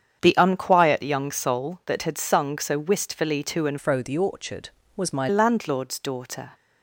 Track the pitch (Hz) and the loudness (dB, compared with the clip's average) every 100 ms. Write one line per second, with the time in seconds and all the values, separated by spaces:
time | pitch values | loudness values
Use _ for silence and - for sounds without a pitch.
0 | _ _ 175 - 190 185 - 180 165 135 | _ _ 6 8 4 4 4 6 6 4
1 | 135 139 139 - 139 123 143 180 - - | 0 -4 -4 -4 -2 -2 -4 -10 -6 -4
2 | 165 147 - 180 143 147 - 147 151 202 | -4 -6 0 2 2 -6 -4 -4 0 -2
3 | - - 160 147 147 170 151 143 - 131 | -4 -6 -4 -2 -4 -2 -2 -2 -2 -2
4 | 120 143 190 - - 101 - _ _ - | -2 -2 -2 -4 -12 -12 -14 _ _ -6
5 | 180 135 131 202 226 226 - 131 127 - | -4 -2 0 2 2 2 -2 -6 -6 -8
6 | - 127 127 - 123 - _ _ | -6 -8 -10 -14 -14 -20 _ _